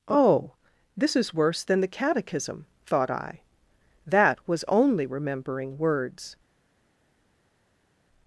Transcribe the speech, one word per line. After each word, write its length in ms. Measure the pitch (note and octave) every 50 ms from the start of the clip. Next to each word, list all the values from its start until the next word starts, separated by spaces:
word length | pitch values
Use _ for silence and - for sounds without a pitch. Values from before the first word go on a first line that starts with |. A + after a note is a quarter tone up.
| _
"Oh! 460 | - C4+ C#4+ C#4 G#3+ D#3 B2+ - - _ _ _ _ _ _ _ _ _
this 180 | F#3+ B3+ D4+ -
is 160 | - - -
worse 320 | - D#3+ D3+ D#3+ E3+ -
than 200 | - - F#3+ F#3+
the 60 | F#3
catechism," 800 | F#3 - - C4+ D4 F4 A#3+ - - - C#3+ - - - D3 D3+ _ _ _ _
thought 240 | - E3+ C#3+ C3 C3
I; 320 | B2 B2 - - - - _ _ _ _ _ _ _ _ _ _ _ _ _
"that 320 | D#3 F#3+ G3+ G#3 D3+ B2+ - _
was 200 | - E3+ D#3+ -
only 400 | - - G#3+ C4 C#4+ A#3+ E3+ C#3
remembering 720 | B2+ C3 C#3+ D3 C#3+ C#3 C3 C3 - C3 C3+ C3 C3+ C3+ C#3+
words." 560 | D#3+ D#3+ D3+ C#3 B2+ B2 - - - - - _ _ _ _ _ _ _ _ _ _ _ _ _ _ _ _ _ _ _ _ _ _ _ _ _ _ _ _ _ _ _ _ _ _ _ _ _ _